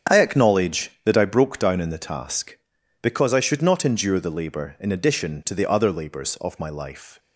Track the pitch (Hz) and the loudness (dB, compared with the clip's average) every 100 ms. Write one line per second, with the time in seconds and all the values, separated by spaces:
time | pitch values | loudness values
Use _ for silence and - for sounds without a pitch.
0 | - 196 208 143 113 98 90 82 - _ | 4 4 4 4 6 4 2 -4 -10 _
1 | - 110 98 110 135 - 101 92 82 80 | 2 4 4 2 2 2 0 0 -2 -6
2 | - 71 62 - - - _ _ _ _ | -8 -10 -8 -10 -10 -18 _ _ _ _
3 | 117 - 131 131 - 143 170 180 143 110 | -4 0 0 2 0 0 2 2 0 0
4 | 98 95 85 80 80 76 71 - 101 92 | 0 0 -2 -6 -6 -6 -10 -8 -4 0
5 | 147 143 82 76 - 98 98 104 107 82 | 0 0 -6 -6 -6 -4 0 2 2 -2
6 | 78 69 67 - 87 - 78 73 69 65 | -8 -8 -8 -8 -10 -8 -10 -8 -12 -14
7 | - - _ | -20 -20 _